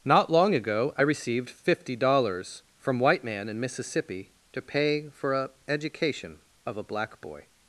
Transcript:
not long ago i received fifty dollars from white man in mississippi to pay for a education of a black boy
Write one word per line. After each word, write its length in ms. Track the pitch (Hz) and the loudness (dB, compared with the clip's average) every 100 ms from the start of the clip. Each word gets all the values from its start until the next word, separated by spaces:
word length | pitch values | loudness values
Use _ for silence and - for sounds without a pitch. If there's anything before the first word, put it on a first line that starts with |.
not 280 | 135 160 165 | 6 4 6
long 240 | 165 196 | 6 6
ago 380 | 151 107 107 135 - | 4 0 0 0 2
i 60 | |
received 480 | 143 147 - 120 123 | 2 2 -2 -4 -4
fifty 480 | - - 170 - 120 | -4 0 0 -2 0
dollars 640 | 131 139 113 90 92 - _ _ | 4 4 2 -4 -10 -16 _ _
from 220 | - 123 | -4 2
white 260 | 131 175 | 2 2
man 240 | 120 104 107 | -2 -6 -6
in 100 | 110 | -6
mississippi 760 | 123 - 117 165 - 92 95 _ _ | -6 -6 -6 -6 -6 -12 -12 _ _
to 80 | 131 | -14
pay 480 | - 143 147 151 151 | -4 0 0 -2 -6
for 240 | - 139 | -8 -4
a 180 | 135 135 _ - | -2 -4 _ -6
education 680 | 147 151 - 160 - 87 78 _ _ | -4 -4 -2 -2 -2 -12 -18 _ _
of 120 | - 107 | -10 -10
a 60 | |
black 380 | 98 104 110 - | -6 -6 -6 -10
boy 260 | - 76 - _ | -16 -16 -18 _